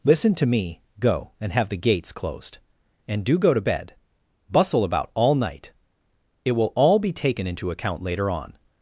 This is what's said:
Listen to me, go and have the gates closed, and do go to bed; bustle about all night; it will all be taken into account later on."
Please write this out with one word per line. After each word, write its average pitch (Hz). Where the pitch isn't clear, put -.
Listen 165
to 156
me, 101
go 98
and 101
have 110
the 101
gates 90
closed, -
and 104
do 135
go 180
to 113
bed; 95
bustle 147
about 85
all 123
night; 110
it 127
will 113
all 170
be 196
taken 117
into 90
account 87
later 92
on." 78